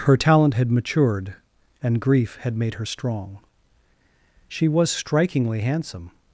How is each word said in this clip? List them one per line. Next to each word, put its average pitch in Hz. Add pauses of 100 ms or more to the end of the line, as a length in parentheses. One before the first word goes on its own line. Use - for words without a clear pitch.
Her 135
talent 156
had 120
matured, 113 (480)
and 117
grief 131
had 117
made 113
her 107
strong. 98 (1080)
She -
was 160
strikingly 131
handsome. 110 (220)